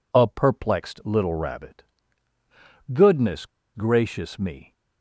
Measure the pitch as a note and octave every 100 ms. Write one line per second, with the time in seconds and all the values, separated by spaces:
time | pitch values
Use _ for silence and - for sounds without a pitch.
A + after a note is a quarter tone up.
0 | _ B2+ A#2 - C#3 B2 - F2+ - -
1 | G2+ G#2+ F2+ D#2+ D2+ B1 A#1+ _ _ _
2 | _ _ _ _ _ _ - _ - C3
3 | G3+ D#3+ A2 D#2 - _ _ - A2 A#2+
4 | A2+ - E2+ - F#2+ C#2 - _ _ _